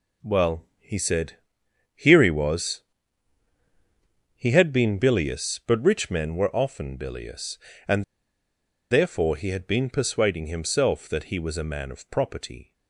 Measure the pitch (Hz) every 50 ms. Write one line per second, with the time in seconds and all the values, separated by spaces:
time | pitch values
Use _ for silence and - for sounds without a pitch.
0 | _ _ _ _ - 107 101 95 87 82 82 82 - _ _ _ _ - 110 95
1 | - - 90 82 80 - - _ _ _ _ _ _ _ _ _ _ _ _ _
2 | - 139 170 170 123 90 78 73 73 73 80 85 - - - - _ _ _ _
3 | _ _ _ _ _ _ _ _ _ _ _ _ _ _ _ _ _ _ _ _
4 | _ _ _ _ _ _ _ _ - 120 117 175 180 156 131 127 120 110 101 95
5 | 120 131 123 95 76 65 64 - - - - - _ - 117 110 123 185 214 -
6 | - - 95 82 78 78 82 87 101 - - - 135 135 - - 76 67 67 64
7 | 65 65 62 62 58 57 - - - - - _ - - - - - - 101 101
8 | - _ _ _ _ _ _ _ _ _ _ _ _ _ _ _ _ _ 120 143
9 | 180 - - - 82 80 76 69 101 95 92 95 92 - 95 120 135 127 - 147
10 | 120 - - - 110 104 87 82 78 76 87 82 80 - - 147 139 113 80 -
11 | - - - 78 - - 101 90 80 80 78 85 78 78 73 71 69 67 64 -
12 | - _ - 143 135 - - - - - 60 58 - _ _ _ _